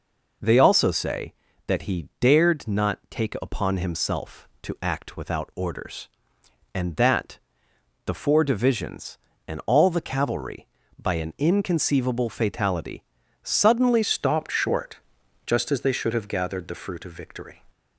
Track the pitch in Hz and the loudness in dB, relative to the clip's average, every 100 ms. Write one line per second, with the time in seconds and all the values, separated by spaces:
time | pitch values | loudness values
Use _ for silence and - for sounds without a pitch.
0 | _ _ _ _ 104 120 156 202 107 85 | _ _ _ _ 4 6 8 6 2 0
1 | 73 50 53 _ _ _ - 92 - 90 | -4 -6 -8 _ _ _ -4 -2 0 -4
2 | 76 _ 123 151 175 156 - 101 104 - | -4 _ 4 6 4 0 -2 0 0 -2
3 | _ - 110 - - - 95 95 90 82 | _ -6 -4 -4 -6 -2 0 0 -2 -4
4 | - 87 - - - _ - - 90 80 | -2 -4 -6 -16 -20 _ -10 -4 -4 -4
5 | - - 78 80 - - 90 78 - - | -8 -10 -4 -4 -4 -4 -4 -4 -12 -14
6 | - _ _ _ _ _ _ 95 90 78 | -18 _ _ _ _ _ _ -4 -4 2
7 | 123 117 - - _ _ _ _ _ _ | 2 2 -4 -20 _ _ _ _ _ _
8 | - 87 143 151 143 104 123 110 71 50 | -6 -4 2 2 4 2 2 0 -6 -8
9 | - - _ _ - 78 - 131 185 170 | -14 -18 _ _ -10 -8 2 4 4 2
10 | - 131 139 85 64 50 - _ _ - | -4 -2 -2 -2 -6 -10 -16 _ _ -6
11 | - 85 80 - 156 202 190 165 - 139 | -2 -2 -2 0 2 2 2 -2 2 2
12 | 127 120 120 - 110 - 101 87 - 50 | 2 0 -2 0 -2 0 -2 -2 -6 -12
13 | _ _ _ _ - - 208 233 247 233 | _ _ _ _ -6 2 4 4 4 2
14 | 214 - 135 151 - - 113 95 - - | 0 -2 0 -2 -2 -4 0 -2 -4 -18
15 | _ _ _ _ - 117 - 135 135 127 | _ _ _ _ -2 -2 0 -2 0 -2
16 | 117 113 104 95 90 95 87 87 - 87 | -2 -2 -2 -4 -2 -6 -8 -10 -8 -8
17 | 92 85 82 - - - - _ _ | -10 -12 -14 -12 -14 -16 -20 _ _